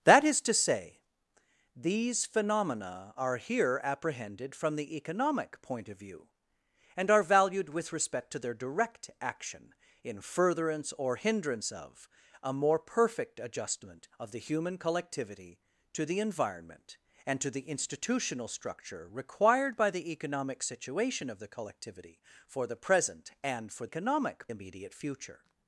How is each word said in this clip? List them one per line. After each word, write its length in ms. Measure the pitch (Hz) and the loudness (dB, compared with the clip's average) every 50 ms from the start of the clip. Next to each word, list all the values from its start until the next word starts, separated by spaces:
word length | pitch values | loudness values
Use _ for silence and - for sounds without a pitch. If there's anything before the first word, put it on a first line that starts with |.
| _ | _
That 200 | 156 202 277 285 | 12 10 10 10
is 180 | 302 277 - | 6 2 2
to 120 | - - 214 | 2 2 2
say, 480 | - - - 131 101 87 - - _ _ _ _ _ _ _ _ _ _ _ _ _ _ _ _ | 2 4 2 2 0 -2 -12 -20 _ _ _ _ _ _ _ _ _ _ _ _ _ _ _ _
these 500 | 127 123 165 202 220 233 247 240 - - | -4 -2 0 0 0 0 0 0 -2 -2
phenomena 880 | - - 220 208 208 214 214 202 160 123 107 98 90 90 92 95 104 - | 0 0 0 2 2 2 2 2 0 -2 -4 -6 -10 -10 -12 -14 -14 -6
are 220 | - 131 131 123 | -2 0 0 0
here 420 | 117 - - 233 254 180 127 127 139 - | 0 -2 -2 2 4 4 4 4 2 0
apprehended 720 | 135 139 - - 160 139 120 113 104 101 101 123 139 - | -2 -2 0 -2 -4 -4 -4 -8 -10 -8 -10 -10 -10 -8
from 200 | - - 156 151 | -2 -2 -2 0
the 220 | 151 147 - 160 | -2 -4 -6 -8
economic 640 | 147 _ - 165 214 269 302 302 214 117 - - - | -8 _ -6 -2 0 0 2 0 0 -4 -6 -12 -20
point 260 | - - 131 117 95 104 | -8 -8 -8 -8 -6 -10
of 100 | 101 92 | -14 -14
view 300 | 101 98 87 78 76 _ _ _ _ _ _ _ _ _ _ _ _ _ _ | -12 -14 -14 -16 -18 _ _ _ _ _ _ _ _ _ _ _ _ _ _
and 120 | 180 190 196 | -2 4 6
are 140 | 214 214 196 | 6 6 8
valued 460 | 156 202 196 190 190 185 196 185 151 | 8 8 8 8 6 2 -2 -4 -2
with 240 | 143 170 160 - 170 | -4 -4 -4 -4 -2
respect 380 | 151 - - - 127 - _ | -2 -2 -2 -2 -4 -4 _
to 80 | - 139 | -6 -4
their 160 | - 120 120 | -4 -4 -4
direct 540 | 110 127 131 143 185 233 226 - - - - - _ | -4 -6 -4 0 0 0 0 -2 -16 -18 -20 -10 _
action 520 | 143 123 - - - - - - - - - _ _ _ _ _ - | -4 -4 -4 -4 -12 -12 -12 -12 -18 -20 -20 _ _ _ _ _ -10
in 160 | 120 107 101 | -10 -8 -8
furtherance 720 | - - - 175 180 180 170 165 160 160 156 151 143 - - | -10 -4 2 4 4 4 4 2 0 0 -2 -2 -6 -8 -6
or 220 | - 139 131 123 | -2 -2 -2 -2
hindrance 560 | 117 - 214 220 214 160 147 123 110 - - | 2 2 2 2 2 0 -2 -2 -2 -4 -6
of 380 | 110 90 - 131 123 - - _ _ _ _ _ - - - | -6 -8 -12 -14 -18 -20 -20 _ _ _ _ _ -20 -6 -4
a 80 | 135 | -4
more 280 | 135 139 143 151 160 156 | -2 2 4 4 4 4
perfect 600 | - - - 233 233 226 226 - 120 - _ - | 0 -2 4 4 4 4 4 -2 -6 -6 _ -12
adjustment 680 | 117 120 - 127 110 - - - - 95 85 82 - _ _ - | -10 -8 -6 -6 -4 -4 -6 -6 -6 -18 -18 -20 -20 _ _ -12
of 120 | 120 104 | -12 -10
the 80 | 110 113 | -8 -10
human 380 | - - 151 160 165 180 185 | -4 -2 -2 -2 -2 -4 -6
collectivity 840 | - - 165 170 175 175 - - 147 120 98 101 95 92 87 85 _ _ _ _ _ _ _ - | -2 -2 0 0 0 -2 -4 -6 -6 -6 -6 -8 -16 -16 -20 -20 _ _ _ _ _ _ _ -4
to 120 | - 156 | -4 -2
the 140 | 143 180 196 | 0 0 0
environment 760 | 214 220 180 - 131 104 92 85 85 82 80 - _ - - _ _ _ _ - - | 0 -2 2 0 0 0 0 -8 -14 -16 -18 -20 _ -20 -20 _ _ _ _ -10 -4
and 140 | 143 135 131 | -4 -2 0
to 120 | - 139 | -2 -2
the 100 | 113 135 | -4 -4
institutional 840 | 131 - 147 127 - - 147 - - - 247 254 - - 151 123 117 | -6 -6 -4 -4 -4 -6 -6 -6 -2 0 0 0 0 -2 -4 -4 -6
structure 640 | 107 - - - 113 - - - - - 85 80 87 | -6 -8 -6 -6 -8 -8 -8 -12 -14 -12 -12 -12 -10
required 640 | 101 131 - - - - 202 220 240 262 269 277 220 | -10 -10 -10 -12 0 6 8 8 8 6 2 -2 0
by 140 | - 220 202 | 2 0 2
the 200 | 180 180 151 170 | 2 -2 -6 -6
economic 540 | 160 - - 143 143 139 135 135 131 _ - | -6 -6 -4 -4 -2 -2 -2 -4 -4 _ -6
situation 680 | - 127 - - 127 131 185 233 262 247 - - 127 | -6 -6 -8 -8 -6 -2 -2 0 0 -2 -4 -6 -8
of 80 | 107 | -8
the 100 | 95 107 | -10 -12
collectivity 720 | - - - 110 101 - _ - 113 92 90 85 85 82 _ _ - - - - | -12 -10 -10 -10 -10 -10 _ -14 -14 -12 -14 -18 -18 -20 _ _ -20 -20 -20 -20
for 180 | _ - 139 123 | _ -4 -4 -4
the 120 | 117 117 | -4 -6
present 540 | - - - 190 180 143 123 87 80 _ - - _ - | -8 2 4 4 4 4 0 -6 -10 _ -20 -14 _ -4
and 280 | 139 127 117 110 104 - | -4 -2 -2 -6 -10 -10
for 120 | - 120 | -10 -10
economic 640 | 110 - 160 190 247 285 302 254 143 95 _ - - | -6 -6 -4 -2 0 0 2 0 -2 -4 _ -10 -10
immediate 460 | 117 101 98 95 90 92 98 92 - | -10 -10 -10 -12 -12 -12 -12 -12 -12
future. 480 | - - 147 135 - - - - - _ _ _ _ _ | -8 -6 -6 -6 -6 -10 -16 -16 -20 _ _ _ _ _